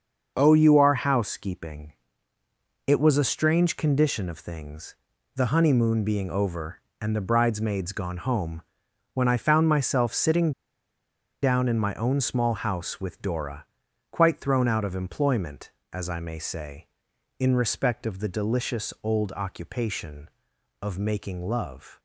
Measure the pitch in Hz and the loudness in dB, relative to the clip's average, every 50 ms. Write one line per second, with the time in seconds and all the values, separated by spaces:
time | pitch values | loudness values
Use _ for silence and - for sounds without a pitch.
0 | _ _ _ _ _ _ _ - 139 156 156 156 156 156 147 147 143 143 139 127 | _ _ _ _ _ _ _ 4 6 8 8 8 8 8 8 8 6 6 4 2
1 | - 143 139 123 107 - - - - 98 90 _ - 80 76 73 76 76 - _ | 0 0 0 0 0 -2 -8 -6 -4 -6 -4 _ -8 -10 -10 -10 -12 -14 -18 _
2 | _ _ _ _ _ _ _ _ _ _ _ _ _ _ _ _ _ - - - | _ _ _ _ _ _ _ _ _ _ _ _ _ _ _ _ _ 0 2 4
3 | 147 156 135 143 139 - - - - 156 160 170 175 165 - - - 151 139 135 | 4 4 4 4 0 0 -2 0 2 2 4 4 2 2 0 -2 0 0 4 2
4 | 151 143 - - 95 87 82 - - 85 85 80 73 73 76 78 - - - _ | 2 2 0 -4 -4 -6 -6 -8 -10 -10 -8 -8 -10 -10 -12 -12 -14 -16 -18 _
5 | _ _ _ _ _ _ _ 131 127 110 135 165 170 156 135 120 117 113 113 113 | _ _ _ _ _ _ _ -2 0 2 2 4 4 4 4 4 4 2 2 0
6 | 104 107 107 101 98 90 80 98 101 95 85 85 78 80 - _ _ _ _ _ | 0 0 0 -2 -2 -2 0 0 -2 -2 -2 -6 -8 -8 -10 _ _ _ _ _
7 | 107 107 107 107 95 92 117 117 120 120 110 107 110 110 101 98 90 90 - - | -4 -2 -2 -2 0 2 2 2 4 2 0 0 -2 -2 -2 -2 -4 -4 -6 -6
8 | 92 90 87 87 - 131 123 107 85 82 80 80 - _ _ _ _ _ _ _ | -4 -4 -6 -6 -4 -2 -2 -2 -2 -4 -6 -10 -12 _ _ _ _ _ _ _
9 | _ _ _ 131 127 123 123 117 - - 151 156 165 160 151 147 135 - - 131 | _ _ _ 0 0 2 0 0 2 2 4 4 4 4 2 2 0 0 0 0
10 | 120 117 - - - 160 156 175 170 160 139 _ _ _ _ _ _ _ _ _ | 0 0 -2 -2 0 0 2 2 2 0 -2 _ _ _ _ _ _ _ _ _
11 | _ _ _ _ _ _ _ _ - 131 127 127 127 123 117 113 107 101 - - | _ _ _ _ _ _ _ _ 0 2 2 2 2 2 2 2 0 -2 -2 -2
12 | 113 123 135 143 135 - - 127 117 120 113 - - 110 95 87 85 - - - | -2 0 0 0 -2 -2 0 0 0 0 -2 -2 -2 -4 -4 -4 -6 -8 -8 -6
13 | 95 90 - _ - 98 85 80 73 71 71 71 - _ _ _ _ _ _ _ | -6 -6 -6 _ -4 -4 -2 -2 -4 -6 -8 -12 -16 _ _ _ _ _ _ _
14 | _ _ - - 165 165 156 _ - 139 135 127 127 123 113 110 101 98 90 92 | _ _ 0 2 2 2 2 _ -2 0 0 2 2 2 0 0 -2 -2 -2 -4
15 | 92 90 - - 147 143 131 107 87 76 73 73 - - _ _ _ _ - 92 | -6 -6 -4 -2 0 0 0 0 -2 -6 -8 -14 -18 -20 _ _ _ _ -8 -8
16 | 87 90 87 85 85 82 80 78 - - - 80 76 73 71 76 - _ _ _ | -6 -6 -6 -6 -6 -6 -8 -8 -8 -8 -8 -8 -8 -10 -12 -16 -18 _ _ _
17 | _ _ _ _ _ _ _ _ 131 131 127 123 120 - - - - 127 117 _ | _ _ _ _ _ _ _ _ 0 2 2 2 0 -2 -2 0 -2 -2 -2 _
18 | - 113 92 95 104 101 90 110 104 107 117 123 - - 123 110 - - - _ | -6 -6 -6 -4 -6 -4 -2 -2 -2 0 -2 -2 -2 -4 -6 -6 -6 -8 -12 _
19 | - 110 110 107 107 98 - - 101 92 _ - 87 - - 123 120 110 - - | -4 -2 0 0 -2 -2 -4 -6 -8 -8 _ -10 -14 -8 -6 -4 -4 -4 -4 -6
20 | - 78 73 73 73 - _ _ _ _ _ _ _ _ _ _ - 104 90 92 | -10 -10 -12 -12 -14 -18 _ _ _ _ _ _ _ _ _ _ -8 -6 -4 -4
21 | 101 107 107 101 - 98 92 90 87 92 113 120 95 69 65 67 - - - _ | -2 -2 -2 -4 -4 -6 -6 -6 -4 -2 -2 -2 -4 -6 -10 -14 -18 -20 -20 _